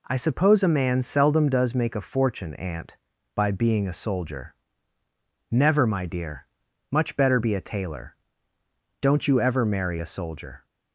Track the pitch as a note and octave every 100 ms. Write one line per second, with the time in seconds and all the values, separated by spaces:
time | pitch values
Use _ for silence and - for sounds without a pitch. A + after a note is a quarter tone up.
0 | - C3 E3 - G3 G#3 F#3 D3+ C3 B2+
1 | B2+ C#3+ C#3+ D3+ D3 B2+ B2+ B2 A#2 G#2+
2 | - C3+ C3+ - E2 - F2+ E2 D2 -
3 | _ _ _ - G#2 G2+ A#2 A2 G2 F2
4 | A2+ F#2+ D#2+ C#2+ B1+ _ _ _ _ _
5 | _ _ _ _ _ A#2+ D3 D3 A#2 G2
6 | F2+ F2 D#2+ D2 _ _ _ _ _ D3
7 | D#3 - C3+ B2+ A2+ G2+ - G#2 F2+ C#2
8 | A1 _ _ _ _ _ _ _ _ _
9 | C#3 D3 - C3 B2 B2+ A2 G2+ F2+ E2+
10 | E2 - E2+ D#2 C#2+ B1 _ _ _